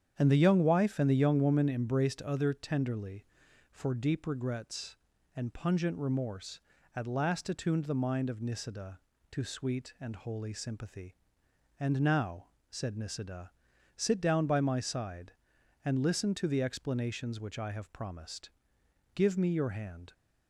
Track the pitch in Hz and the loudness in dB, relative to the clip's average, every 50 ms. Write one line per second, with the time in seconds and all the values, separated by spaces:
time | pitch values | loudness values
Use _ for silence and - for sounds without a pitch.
0 | _ _ _ - 147 139 139 143 160 185 196 190 160 156 165 180 208 202 - - | _ _ _ 4 6 6 8 8 8 8 8 8 6 6 6 6 4 2 2 2
1 | 143 139 135 131 143 147 147 143 139 143 143 147 143 143 131 120 120 110 131 135 | 4 4 6 6 6 4 4 4 4 4 4 4 4 2 2 0 0 0 2 2
2 | 135 139 135 - - - 143 135 143 143 139 - - - 160 143 135 123 117 107 | 2 0 -2 -4 -6 -4 -2 0 0 0 0 -2 -4 -4 -2 0 0 -2 -2 -4
3 | 101 95 98 101 _ _ _ _ _ _ _ _ _ _ _ - - 139 131 120 | -6 -8 -10 -12 _ _ _ _ _ _ _ _ _ _ _ -6 -4 -2 -2 0
4 | 113 147 165 156 - 160 143 127 120 127 120 117 110 _ - - - - - _ | 0 0 0 0 -2 -6 -4 -2 -2 -4 -4 -6 -8 _ -12 -12 -12 -14 -16 _
5 | _ _ _ _ _ _ _ 135 123 120 _ - - 170 180 170 170 170 170 175 | _ _ _ _ _ _ _ -6 -6 -6 _ -2 0 0 2 2 2 0 -2 -2
6 | 143 135 131 131 131 113 98 95 - - - - _ _ _ _ _ _ _ 123 | -2 0 0 0 -2 -4 -6 -10 -12 -14 -16 -18 _ _ _ _ _ _ _ -8
7 | 117 120 123 135 147 165 180 - - - 175 - - 175 160 165 151 147 135 131 | -6 -4 -2 -2 0 0 -2 -2 -4 -6 -6 -2 0 0 0 0 0 0 0 0
8 | 127 127 131 131 131 127 120 107 117 120 117 - - 120 101 101 95 95 95 - | 0 0 0 0 -2 -2 -4 -4 -4 -4 -4 -6 -8 -10 -10 -10 -10 -12 -14 -16
9 | _ _ _ _ _ _ - 147 123 - - - - 131 127 131 127 - - _ | _ _ _ _ _ _ -6 -6 -6 -6 -8 -6 -4 -4 -4 -4 -6 -10 -14 _
10 | 135 117 110 95 - 117 113 110 110 107 104 - - 120 110 104 110 101 - 98 | -8 -8 -8 -8 -8 -6 -6 -6 -6 -6 -8 -8 -8 -8 -8 -8 -10 -12 -12 -14
11 | 90 92 - _ _ _ _ _ _ _ _ _ _ _ _ _ 143 139 143 131 | -16 -16 -18 _ _ _ _ _ _ _ _ _ _ _ _ _ 0 0 2 4
12 | 143 151 156 151 117 90 85 87 - _ _ _ _ _ - - - 120 101 107 | 4 4 4 4 2 -2 -6 -10 -14 _ _ _ _ _ -10 -6 -6 -4 -4 -6
13 | 110 101 - - 104 92 92 90 87 - _ _ _ _ _ _ _ _ _ - | -6 -6 -6 -8 -8 -8 -10 -12 -12 -16 _ _ _ _ _ _ _ _ _ -4
14 | - - 220 190 170 165 160 160 156 147 147 143 139 139 127 127 120 - - 131 | 0 0 0 2 4 4 4 4 4 4 4 4 4 2 2 0 -2 -2 -4 -4
15 | 113 98 87 87 90 98 _ _ _ _ _ _ _ _ _ _ _ 143 135 131 | -6 -6 -8 -10 -14 -16 _ _ _ _ _ _ _ _ _ _ _ 0 2 2
16 | 131 165 175 - - 208 190 - - 160 139 135 127 127 - - _ 143 127 120 | 2 2 0 0 0 -2 0 0 0 0 2 0 0 -2 -4 -6 _ -2 -2 0
17 | 120 120 113 - - 120 113 107 110 104 - - 110 107 101 110 101 _ - - | -2 -2 -4 -4 -6 -6 -6 -6 -8 -8 -6 -6 -6 -6 -6 -8 -10 _ -10 -10
18 | 113 98 87 82 80 - - - - - _ _ _ _ _ _ _ _ _ _ | -8 -8 -8 -10 -12 -14 -14 -14 -16 -20 _ _ _ _ _ _ _ _ _ _
19 | _ _ _ - 190 202 185 185 180 175 170 160 143 123 98 110 107 95 85 85 | _ _ _ 2 2 4 4 2 2 2 2 0 0 -2 -2 -6 -8 -10 -12 -14
20 | 90 - _ _ _ _ _ _ _ | -16 -18 _ _ _ _ _ _ _